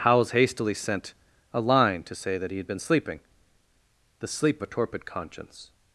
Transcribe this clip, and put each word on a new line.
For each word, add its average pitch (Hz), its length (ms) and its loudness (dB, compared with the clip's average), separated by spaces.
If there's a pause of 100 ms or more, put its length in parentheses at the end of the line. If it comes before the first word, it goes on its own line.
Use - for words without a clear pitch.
Howells 120 300 6
hastily 120 420 2
sent - 400 -6 (400)
a 120 80 -2
line 113 420 4
to 92 120 -14
say 95 240 -4
that 92 100 -4
he 98 80 -6
had 95 80 -6
been 95 140 -6
sleeping 95 400 0 (1000)
"The - 80 -8
sleep - 360 0
a 95 40 -6
torpid - 380 -4
conscience. - 680 -12 (220)